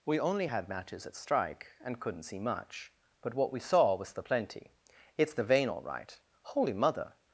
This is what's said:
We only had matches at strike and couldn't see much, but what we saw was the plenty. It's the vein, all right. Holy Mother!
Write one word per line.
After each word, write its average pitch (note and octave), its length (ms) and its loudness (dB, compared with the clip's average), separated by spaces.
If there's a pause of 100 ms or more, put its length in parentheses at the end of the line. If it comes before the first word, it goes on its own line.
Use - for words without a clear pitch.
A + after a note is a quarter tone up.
We D3+ 140 2
only F3+ 280 0
had G#2+ 240 -2
matches F#2 360 -8
at - 100 -12
strike F#2 520 0 (180)
and B2 160 -6
couldn't E2+ 220 -6
see F#2+ 160 -10
much, - 520 -6 (300)
but A#2+ 140 -6
what C3 180 0
we B2+ 60 -4
saw B2+ 360 6
was F#2+ 180 -6
the F#2 100 -8
plenty. - 500 -2 (460)
It's D3+ 160 4
the A#2+ 100 -2
vein, B2+ 260 4
all E2 160 -4
right. C2 340 -10 (260)
Holy G#3 300 0
Mother! G2 420 0 (180)